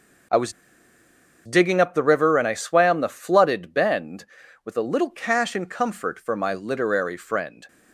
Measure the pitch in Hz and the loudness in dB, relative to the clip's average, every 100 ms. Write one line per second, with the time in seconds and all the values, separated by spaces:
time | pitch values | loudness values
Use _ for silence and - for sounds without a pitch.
0 | _ _ _ 117 120 - _ _ _ _ | _ _ _ 0 0 -10 _ _ _ _
1 | _ _ _ _ 113 175 180 180 175 156 | _ _ _ _ 0 2 2 2 2 2
2 | 135 151 156 151 117 110 - 170 175 170 | 2 4 4 2 0 -4 2 4 4 2
3 | 120 - - 190 175 113 85 - 202 120 | -2 -6 2 4 4 2 -4 -2 0 -2
4 | 80 92 - - - _ - 117 113 240 | -6 -16 -18 -20 -20 _ -8 -6 -2 -2
5 | 339 - - 233 233 196 180 - 240 - | -4 -6 -2 -2 -2 -6 -8 -4 -6 -4
6 | 92 - - 107 98 95 104 131 113 101 | -8 -8 -6 -4 -4 -4 -6 -4 0 0
7 | 90 87 - 107 78 - - _ _ | -2 -8 -4 -4 -4 -12 -20 _ _